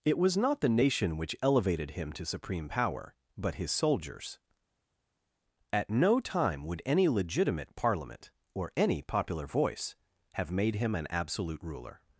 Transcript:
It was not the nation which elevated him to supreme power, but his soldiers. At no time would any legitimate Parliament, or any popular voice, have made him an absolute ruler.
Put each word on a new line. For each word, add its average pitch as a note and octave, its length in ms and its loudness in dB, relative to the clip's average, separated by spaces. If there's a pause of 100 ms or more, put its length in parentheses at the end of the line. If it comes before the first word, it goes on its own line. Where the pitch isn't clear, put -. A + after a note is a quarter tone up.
It D3+ 140 4
was F3+ 180 4
not B3+ 260 2
the A#2 200 4
nation A2 380 2
which D#2+ 240 -4
elevated F#2 500 4
him D2+ 220 -6
to E2 120 -8
supreme D#2+ 440 -6
power, G2+ 480 -2 (200)
but G2 200 -2
his E2+ 160 -4
soldiers. E2+ 680 -2 (1400)
At G#2 180 -2
no F#3 300 4
time G2+ 440 -2
would A2+ 220 -4
any E3+ 220 4
legitimate G2+ 640 0
Parliament, D#2+ 560 -2 (240)
or F#2 220 -4
any D3+ 260 2
popular E2 460 -2
voice, A2+ 480 -2 (380)
have E2+ 180 -4
made G#2+ 240 2
him A2+ 180 0
an D#2 160 -2
absolute E2 520 -4
ruler. B1+ 400 -10 (180)